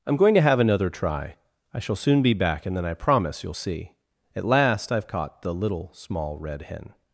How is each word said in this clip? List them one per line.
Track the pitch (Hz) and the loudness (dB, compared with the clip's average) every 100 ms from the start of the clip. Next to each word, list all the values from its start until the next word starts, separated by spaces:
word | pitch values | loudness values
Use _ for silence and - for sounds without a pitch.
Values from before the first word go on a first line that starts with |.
| - | -2
"I'm | 143 | 4
going | 202 | 6
to | 208 | 6
have | 151 127 | 6 4
another | 113 101 92 | 4 4 0
try, | - 85 76 71 - _ _ _ | -2 -2 -2 -6 -14 _ _ _
I | 120 | -10
shall | - | -6
soon | 104 - 143 | -2 2 4
be | 127 | 4
back, | 104 90 78 | 2 0 -2
and | 95 | -4
then | 92 | -4
I | 87 | -4
promise | 82 - 135 82 - | -2 2 2 0 -6
you'll | 92 | -10
see | 85 101 82 92 _ _ _ _ - | -8 -6 -8 -10 _ _ _ _ -8
at | 98 | 0
last | 131 135 101 - | 2 2 0 -2
I've | 113 - | -4 -4
caught | 92 76 _ | -6 -6 _
The | 90 | -8
Little | 87 104 87 82 | -4 -4 -4 -8
Small | - - 87 76 76 | -16 -8 -6 -6 -8
Red | 76 73 | -8 -10
Hen." | 76 80 - _ _ | -10 -14 -14 _ _